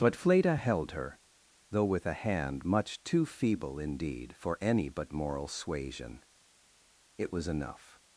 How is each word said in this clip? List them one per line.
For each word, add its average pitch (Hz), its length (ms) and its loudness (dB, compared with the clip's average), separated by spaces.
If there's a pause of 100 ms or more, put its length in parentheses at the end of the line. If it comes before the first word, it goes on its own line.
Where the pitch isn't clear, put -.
But 117 140 6
Fleda 180 420 6
held 110 380 0
her, 69 260 -6 (540)
though 104 140 4
with 95 200 2
a 85 60 0
hand 71 520 -2
much 101 380 0
too 165 240 2
feeble 76 540 -2
indeed 71 580 -4
for 85 240 -4
any 101 280 2
but 73 220 -8
moral 73 360 -4
suasion. 65 760 -8 (960)
It 101 140 -4
was 87 160 -4
enough. - 500 -6 (180)